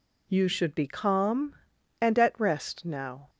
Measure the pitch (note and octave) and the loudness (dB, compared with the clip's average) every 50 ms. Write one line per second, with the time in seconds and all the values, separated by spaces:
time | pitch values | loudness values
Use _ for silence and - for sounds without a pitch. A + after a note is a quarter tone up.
0 | _ _ _ _ _ _ G3 F#3+ F#3+ F3+ - - F3+ D#3 - - D3 C#3 - - | _ _ _ _ _ _ 2 2 2 2 0 -2 -2 -2 0 -2 -4 -4 -6 -4
1 | - G3+ G3 F#3+ G3 G#3 A#3 C4 D4 C#4+ - - _ _ _ _ _ _ _ _ | -2 0 2 2 2 0 0 -2 -4 -6 -8 -16 _ _ _ _ _ _ _ _
2 | A3+ A3+ A3 A#3 A#3 A3+ - - A3 G3 D#3 C#3+ - - - - - E3+ D#3 C#3 | 0 2 4 4 4 2 2 0 0 0 0 0 -4 -12 -14 -10 -8 -8 -6 -6
3 | C3+ C3 B2+ C3+ C#3 - _ | -8 -8 -10 -12 -18 -20 _